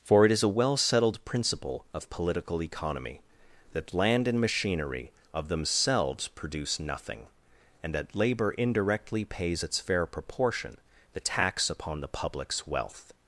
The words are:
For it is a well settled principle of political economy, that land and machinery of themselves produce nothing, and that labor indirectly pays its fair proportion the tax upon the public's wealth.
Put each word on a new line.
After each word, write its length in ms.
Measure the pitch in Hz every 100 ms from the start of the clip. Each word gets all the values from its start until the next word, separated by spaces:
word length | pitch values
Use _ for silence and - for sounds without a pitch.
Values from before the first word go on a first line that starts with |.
For 240 | - 104
it 60 | 107
is 120 | 110
a 40 | 107
well 280 | 104 131 139
settled 460 | - 120 113 104
principle 600 | - 123 113 - 71 64 -
of 160 | 78 -
political 520 | - 87 85 - 85
economy, 600 | 82 - 78 69 62 65 _ _ - - -
that 200 | 80 -
land 340 | 90 104 120 123
and 140 | 117
machinery 720 | 113 - 107 87 73 64 - - _
of 140 | 78 78
themselves 800 | 85 76 - 139 127 69 65 -
produce 520 | - 80 76 71 -
nothing, 480 | 76 71 - 55 - _ _ _ _ _
and 120 | 82
that 200 | 76 73
labor 360 | 98 117 117 104
indirectly 720 | - 123 110 98 104 - 110
pays 400 | 104 - 87 85
its 160 | 82 -
fair 280 | - 90 85
proportion 720 | 87 - - 127 - - - _ _ _
the 80 | -
tax 500 | - - 92 - -
upon 320 | - - 76
the 60 | 71
public's 600 | - - 69 67 - -
wealth. 460 | 71 50 - - -